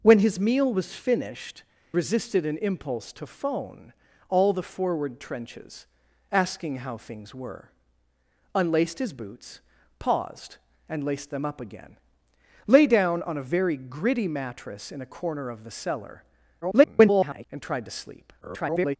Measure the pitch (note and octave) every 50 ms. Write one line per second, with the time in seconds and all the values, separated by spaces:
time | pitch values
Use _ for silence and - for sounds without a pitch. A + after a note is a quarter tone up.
0 | - G#3+ A3+ G3+ G3 A3 - F3 G3 A3 B3 C4+ C#4 C4 G#3+ F#3 - - - -
1 | - B3+ B3 F3 A2 G2+ A#2 - - - - - - _ _ _ _ _ - F3
2 | D#3 A#2+ G3 A#3 - - - F#3 D3+ D#3 D3+ E3 G#3+ G3+ F#3+ - - D3 B2 A2+
3 | - - - - D3 - - - - C#4+ C4+ F#3+ A2+ F#2 - - - - - _
4 | _ _ _ _ _ _ F#3+ F3+ F#3+ G3+ F#3+ F3+ E3+ - - - F#3 F3+ F3 D3+
5 | D3 C#3 A#2+ - - - D3 A#2+ A#2 - - - - - - - - _ _ _
6 | _ _ _ _ _ _ - G3 F#3 F3 - - - D#3 C3+ B2+ B2 C3+ A#2+ A2
7 | - - A#2 G#2+ G#2 G#2 - C3 C3 A2+ F2 - - _ _ _ _ _ _ _
8 | _ _ _ _ _ _ _ _ _ _ _ G3 F3+ E3+ D#3+ D#3+ E3+ E3 - -
9 | C4 G#3+ C#3+ B2 A2 G2 A#2 - - - - - _ _ _ _ _ _ _ _
10 | - B3+ G#3 C3 - - - - - - - _ _ _ _ _ _ - D#3+ D3+
11 | C#3 C#3+ C#3+ C#3 - _ D3 C3+ D3 D3 D3 - B2+ G2 G#2+ F#2+ - - - _
12 | _ _ _ _ _ _ _ _ _ _ _ _ _ - A#3 D4 D4+ A3 A#3 G#3
13 | F#3+ F3 E3+ E3+ - F3 D#3 D3 C3 B2+ D#3+ F3+ F#3+ F3+ D#3 C3 C3 B2+ B2 D3
14 | E3+ A#3+ C4+ A#3+ G#3+ F3 D3+ C#3+ C3+ B2 A#2+ - - A#2 G2+ G2+ - - F3+ C#3
15 | B2+ - - - - E3+ D#3 C#3+ C3+ B2 A#2 G#2+ A2 A2+ - - - F3+ D3+ A#2
16 | G2+ - - - _ _ _ _ _ _ _ _ - F3+ G3 A#3 D4 - - A3
17 | A3 G3+ G3+ G3 F3+ C#3 C#3 - - _ - D3 - - D#3 B2+ G#2+ F#2 - -
18 | - - - - _ - - _ - - F2+ - F3 D3 E3 F3 F3+ C#3+ C#3